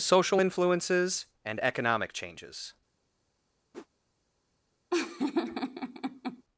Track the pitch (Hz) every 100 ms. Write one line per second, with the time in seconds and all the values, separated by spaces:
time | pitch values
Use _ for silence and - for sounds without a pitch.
0 | - 185 175 190 190 185 180 175 - 180
1 | 180 - - _ 107 110 127 131 120 113
2 | 92 - 90 80 64 - - _ _ _
3 | _ _ _ _ _ _ _ - - _
4 | _ _ _ _ _ _ _ _ _ 349
5 | - - 285 - - - - - 262 -
6 | 269 - 247 - _